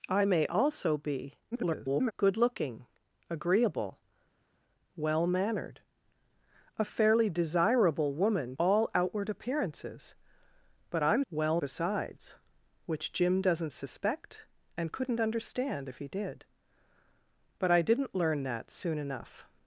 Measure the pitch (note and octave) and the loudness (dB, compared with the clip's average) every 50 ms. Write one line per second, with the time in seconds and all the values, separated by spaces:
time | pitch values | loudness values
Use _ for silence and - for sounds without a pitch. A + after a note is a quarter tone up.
0 | - - F#3 G3+ G3+ G3+ F#3 D#3+ D#3 - - F#3 B3+ D4+ - - - E3+ D3+ D3 | -2 0 2 2 4 4 4 4 2 2 2 2 2 2 0 0 0 0 0 0
1 | - D3+ C#3+ B2+ - C#3 - _ _ _ A3+ - F#3+ E3+ D#3+ - A2+ C3+ C#3 D3+ | -2 -4 -4 -4 -6 -8 -12 _ _ _ -6 -2 0 -2 -2 -2 -2 0 0 2
2 | C4 A#3 - - G3+ G3 F#3 A3 A#3 B3 _ - E3 C3 A#2 A#2+ B2 _ _ _ | 2 0 0 2 2 2 4 4 0 0 _ -2 -4 -4 -4 -10 -16 _ _ _
3 | _ _ _ _ _ _ E3+ D3+ - F3 F#3 A3 A#3+ G3+ D3+ B2+ G#2+ F#2+ - _ | _ _ _ _ _ _ -8 -4 0 2 4 4 4 2 0 -2 -4 -4 -6 _
4 | _ _ _ _ _ _ _ _ _ _ _ _ _ _ _ _ _ _ _ E3 | _ _ _ _ _ _ _ _ _ _ _ _ _ _ _ _ _ _ _ -4
5 | D3+ D#3 D#3 D#3+ E3+ F3+ F3+ F#3 F#3+ A3 A3+ E3+ - - - - _ _ _ _ | -2 0 0 0 0 0 0 0 0 -2 -2 -4 -6 -8 -14 -18 _ _ _ _
6 | _ _ _ _ _ _ _ _ _ _ _ - _ _ _ - G#3 - - - | _ _ _ _ _ _ _ _ _ _ _ -20 _ _ _ -4 -4 -4 0 2
7 | G#3+ G#3+ A3 A#3 A3+ G#3 D#3 F3 E3+ D#3 D#3+ F3 E3 G3+ B3 B3+ G#3+ E3+ C#3+ D#3 | 4 4 6 4 4 2 2 0 -2 0 2 2 4 4 4 4 4 4 4 2
8 | D3+ C#3+ C#3 D3 F#3 A3+ A3 E3+ B2+ B2 C3 - E3+ F#3 G3+ G#3+ A3 - - F3+ | 0 0 0 0 0 2 2 0 -2 -4 -2 0 2 4 4 2 2 2 2 0
9 | F3 F#3 - G#3 G3+ G3 G3+ _ - A#3+ C4+ D4+ A#3+ E3 - - - A2+ G2+ - | 0 0 -2 -4 -4 -4 -6 _ -4 -4 -2 0 -2 -2 -4 -8 -10 -10 -12 -12
10 | - - - _ _ _ _ _ _ _ _ _ _ _ _ _ _ _ - E3 | -16 -20 -20 _ _ _ _ _ _ _ _ _ _ _ _ _ _ _ -2 0
11 | D3 D3+ F#3+ C4 C#4+ _ D#3+ D3+ D#3 D#3 D#3+ E3+ D#3 C3+ - - E3+ F#3 G#3+ F3 | 2 4 4 2 0 _ 0 0 2 2 2 2 0 -2 -4 -2 -2 0 0 -2
12 | A2 - - - - - - _ _ _ _ _ _ _ _ _ _ - D#3+ D3+ | -2 -4 -8 -14 -16 -16 -16 _ _ _ _ _ _ _ _ _ _ -6 -4 -4
13 | - - - - F3 F3+ F#3 F#3+ F#3 F#3+ E3+ D3+ E3+ D3+ - - - C3 - - | -4 -8 -2 0 2 2 2 2 2 0 0 0 -2 -6 -6 -8 -8 -8 -8 -4
14 | - G#3 C#4+ - - _ - - - _ _ _ _ _ _ - E3 D#3+ - - | -2 -2 -2 -4 -10 _ -20 -20 -20 _ _ _ _ _ _ -6 -6 -6 -4 -4
15 | B3+ - A#3 A3+ A3+ A3 A3 A3+ - - - B3+ B3+ C#4+ G3 C#3+ C3+ C3+ B2+ - | -2 -2 0 0 0 0 -2 -4 -6 -4 -4 -4 -4 -2 -4 -4 -6 -8 -8 -10
16 | C#3+ C#3 - G3 G#3+ D#3+ C3+ C3+ - _ _ _ _ _ _ _ _ _ _ _ | -10 -8 -6 -6 -6 -6 -8 -10 -18 _ _ _ _ _ _ _ _ _ _ _
17 | _ _ _ _ _ _ _ _ _ _ _ _ F#3+ E3+ F3 F3 E3 F#3 A#3 A#3 | _ _ _ _ _ _ _ _ _ _ _ _ 2 4 4 4 4 4 2 2
18 | C#4 - - F#3 E3+ D#3+ D3+ C#3+ C3+ C3 A#2+ A2+ - - - - - E3+ D#3 D3+ | 0 -4 -2 0 0 0 0 0 -2 -4 -4 -6 -6 -10 -12 -6 -4 -2 -2 -2
19 | D3 C#3 C3+ A#2 - - - - - _ _ _ _ | -4 -4 -6 -8 -8 -14 -18 -20 -20 _ _ _ _